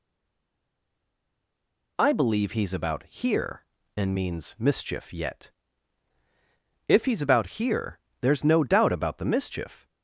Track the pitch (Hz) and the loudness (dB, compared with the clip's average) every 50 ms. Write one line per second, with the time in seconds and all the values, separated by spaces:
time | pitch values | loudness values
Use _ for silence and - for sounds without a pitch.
0 | _ _ _ _ _ _ _ _ _ _ _ _ _ _ _ _ _ _ _ _ | _ _ _ _ _ _ _ _ _ _ _ _ _ _ _ _ _ _ _ _
1 | _ _ _ _ _ _ _ _ _ _ _ _ _ _ _ _ _ _ _ - | _ _ _ _ _ _ _ _ _ _ _ _ _ _ _ _ _ _ _ 2
2 | 208 277 294 196 139 113 107 104 101 95 - 113 104 87 95 87 82 82 78 71 | 2 2 4 4 2 2 4 2 0 0 0 -2 0 0 -2 -2 -2 -2 -4 -4
3 | - _ - - - 254 - 98 - - - - _ _ _ _ _ _ _ 107 | -6 _ -10 -4 -2 0 0 0 -2 -4 -10 -14 _ _ _ _ _ _ _ -4
4 | 98 95 95 95 92 90 85 82 78 - - - 110 139 139 - - - - 60 | -2 0 0 -2 -2 -2 -4 -6 -8 -10 -10 -2 0 0 0 0 -6 -8 -8 -8
5 | - - 87 82 80 67 - _ - - _ _ _ _ _ _ _ _ _ _ | -8 -10 -8 -6 -6 -8 -8 _ -20 -20 _ _ _ _ _ _ _ _ _ _
6 | _ _ _ _ _ _ _ _ _ _ _ _ _ _ _ _ _ - - 226 | _ _ _ _ _ _ _ _ _ _ _ _ _ _ _ _ _ 4 4 4
7 | - 262 240 165 147 131 131 117 104 - - - 220 262 - - - - - _ | 4 0 -2 -2 2 2 2 2 2 -2 -6 -4 -2 -2 -2 -2 -4 -8 -12 _
8 | _ _ _ _ - 127 147 131 - 151 160 165 147 113 185 214 226 - 95 78 | _ _ _ _ 0 0 2 2 4 4 4 4 4 2 2 2 4 2 0 0
9 | 85 80 76 - - - 202 277 - - - - - - - - _ _ _ _ | -2 -4 -4 -4 -2 -2 -2 -2 -2 -4 -8 -10 -10 -10 -14 -20 _ _ _ _